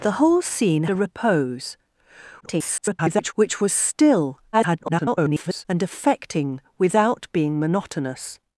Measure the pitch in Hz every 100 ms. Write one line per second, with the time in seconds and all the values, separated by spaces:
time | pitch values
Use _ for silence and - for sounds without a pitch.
0 | 208 - 311 349 - - 214 156 170 190
1 | 196 - 233 165 127 123 - - _ _
2 | _ - - - - 165 - - - 196
3 | 165 160 - - 214 - 202 - - -
4 | 302 220 139 131 _ 220 226 165 - 165
5 | 143 240 151 151 - - - 175 180 -
6 | 277 - - 165 139 131 _ _ 185 214
7 | 220 247 - 180 151 151 156 190 - -
8 | 131 127 - - _